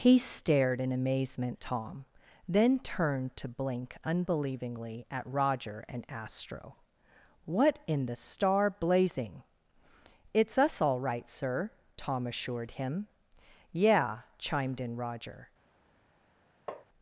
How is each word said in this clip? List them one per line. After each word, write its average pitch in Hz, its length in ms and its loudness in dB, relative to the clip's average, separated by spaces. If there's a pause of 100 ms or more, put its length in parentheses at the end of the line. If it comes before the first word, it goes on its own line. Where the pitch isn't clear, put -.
He 254 160 10
stared 131 640 2
in 131 100 0
amazement 127 680 -2
Tom, 123 440 -6 (440)
then 233 320 4
turned 131 560 -2
to - 100 -6
blink 123 560 -6
unbelievingly 131 1040 -2
at 131 160 -6
Roger 131 640 -2
and 127 220 -10
Astro. - 680 -12 (720)
"What 233 420 2
in 139 200 0
the 120 100 -6
star 196 540 2
blazing?" 170 760 0 (880)
"It's 220 260 2
us 294 220 4
all 135 180 4
right, 123 300 -2
sir!" 143 420 -2 (240)
Tom 127 320 -2
assured 120 460 -6
him. 147 340 -4 (640)
"Yeah," 160 520 2 (140)
chimed 135 440 -2
in 117 160 -4
Roger. 120 520 -8 (1500)